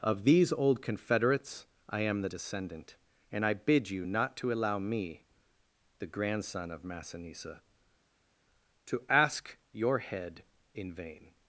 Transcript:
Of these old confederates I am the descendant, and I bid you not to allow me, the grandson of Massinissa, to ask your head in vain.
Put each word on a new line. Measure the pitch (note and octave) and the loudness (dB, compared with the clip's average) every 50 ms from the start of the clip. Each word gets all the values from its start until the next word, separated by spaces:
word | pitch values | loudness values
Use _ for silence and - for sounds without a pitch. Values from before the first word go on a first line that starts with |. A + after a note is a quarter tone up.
Of | - A2 G#2+ G2+ G2 | 2 0 0 4 6
these | B2+ D#3 F3+ F3+ - | 6 8 8 8 4
old | D#3 - C#3 C#3 C3 - | 4 4 4 4 4 4
confederates | - - A2 - - - A#2+ A2+ A2+ B2+ C#3 C3+ - - - - - _ _ _ _ - | 2 -4 -4 -4 0 2 4 4 6 4 2 2 -2 -10 -14 -14 -16 _ _ _ _ -6
I | G#2 G#2 | -4 -2
am | G#2+ G#2+ G#2 G2+ | 0 0 0 0
the | G2 | -2
descendant, | F#2+ F2+ F2 - - - G2 F#2+ F2 E2 D#2+ D#2 - - _ _ _ _ _ _ _ | -2 -4 -6 -8 -6 -6 -6 -6 -6 -8 -12 -14 -16 -20 _ _ _ _ _ _ _
and | - G#2 G#2+ | -4 0 0
I | G#2+ G#2+ | 0 0
bid | G2+ - - D3+ C#3+ A2+ G2 | 0 2 4 4 4 4 0
you | G2 F#2 F2+ | -4 -4 -2
not | F#2 G2 A2 B2 C3 - - | -2 0 0 0 -2 -4 -4
to | - B2 | -2 -2
allow | A#2 A2+ A2 G#2 G#2 G2+ | 0 0 0 0 0 -2
me, | G2 G#2 A2+ A2+ F#2+ E2+ D#2 - _ _ _ _ _ _ _ _ _ _ _ _ _ _ _ _ | -2 -2 -2 -2 -4 -6 -10 -14 _ _ _ _ _ _ _ _ _ _ _ _ _ _ _ _
the | G2 | -12
grandson | E2 - G2+ G#2 G#2 G#2+ G#2+ F#2+ - - F#2+ F2 E2+ | -8 -4 -2 -2 0 0 -2 -4 -6 -6 -6 -6 -6
of | E2+ D2+ | -8 -8
Massinissa, | E2+ F2+ F2 E2+ E2 - - F2 E2+ E2 D#2 - - E2 D2+ - _ _ _ _ _ _ _ _ _ _ _ _ _ _ _ _ _ _ _ _ _ _ _ _ _ | -8 -8 -10 -10 -10 -10 -12 -10 -10 -12 -12 -12 -12 -14 -14 -14 _ _ _ _ _ _ _ _ _ _ _ _ _ _ _ _ _ _ _ _ _ _ _ _ _
to | - - A#2+ B2 - | -6 -6 -6 0 4
ask | C3+ C#3+ D3+ C#3+ - - _ - - _ _ _ | 4 4 4 4 0 -8 _ -12 -20 _ _ _
your | - A2+ A2 B2 C3+ A#2+ | -4 0 2 2 2 0
head | - - G#2+ F#2+ F2+ F2 E2 - - _ _ _ _ _ _ | -2 -4 -6 -6 -6 -8 -12 -14 -20 _ _ _ _ _ _
in | A2+ F#2+ F#2 E2 | -10 -8 -8 -8
vain. | F2 F2 D#2+ D#2 G2 A2 - _ _ _ | -10 -12 -12 -12 -16 -20 -20 _ _ _